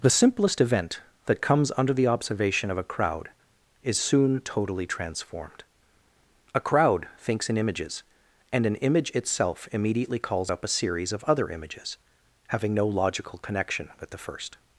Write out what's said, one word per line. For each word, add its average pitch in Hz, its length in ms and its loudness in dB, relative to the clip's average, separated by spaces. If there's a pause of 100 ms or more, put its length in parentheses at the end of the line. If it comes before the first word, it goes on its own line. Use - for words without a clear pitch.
The 135 80 6
simplest 220 540 6
event 113 400 2 (240)
that - 160 0
comes 143 360 4
under 131 160 2
the 127 140 4
observation 104 640 0
of 90 60 -2
a 92 80 -4
crowd 80 460 -4 (520)
is 117 160 0
soon 135 400 4
totally 95 480 -4
transformed. 82 800 -8 (880)
A 135 60 2
crowd 143 480 4 (120)
thinks - 300 -2
in 110 80 2
images, 87 460 -2 (480)
and 117 160 2
an 104 80 0
image 143 400 2
itself - 560 -2
immediately 113 480 0
calls 92 320 -2
up 92 160 -4
a - 20 -6
series 90 460 -2
of 104 160 -8
other 139 200 2
images, 82 480 -12 (500)
having 107 260 -2
no 104 120 2
logical 95 540 -2
connection - 480 -6 (140)
with 80 80 -14
the - 80 -12
first. - 400 -12 (220)